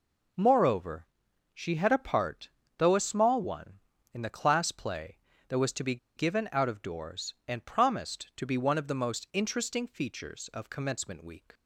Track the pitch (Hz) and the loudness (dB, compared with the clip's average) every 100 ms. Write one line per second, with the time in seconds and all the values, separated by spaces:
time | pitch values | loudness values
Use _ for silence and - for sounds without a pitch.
0 | _ _ _ - 214 262 156 98 87 78 | _ _ _ 2 6 6 6 2 -4 -12
1 | - _ _ _ _ - - 165 208 262 | -14 _ _ _ _ -10 -4 2 4 2
2 | - 113 87 - - _ _ - 170 196 | 4 0 0 -6 -20 _ _ 2 4 6
3 | - 208 220 254 123 78 85 98 _ _ | 2 2 4 4 -2 -6 -10 -20 _ _
4 | _ 120 113 - 147 156 175 - 110 85 | _ -8 -8 0 2 4 0 -4 -6 -6
5 | 78 - _ _ _ 131 131 - 131 123 | -8 -16 _ _ _ 0 0 0 -4 -4
6 | _ - 156 208 214 139 127 104 95 82 | _ -4 -2 -2 -2 0 0 -2 -8 -8
7 | 78 92 - - - 120 - - 262 190 | -8 -10 -12 -12 -8 -8 -4 2 2 2
8 | 80 - - - 131 127 135 151 143 135 | -8 -12 -14 -10 -2 0 2 0 -2 -2
9 | 120 113 - 190 208 247 - 240 240 - | -2 -4 -6 -4 -2 -4 -4 -6 -8 -6
10 | 131 - 73 - - 110 - - 135 127 | -6 -6 -12 -12 -12 -12 -10 -6 -6 -6
11 | - 82 82 80 _ - | -8 -12 -14 -16 _ -20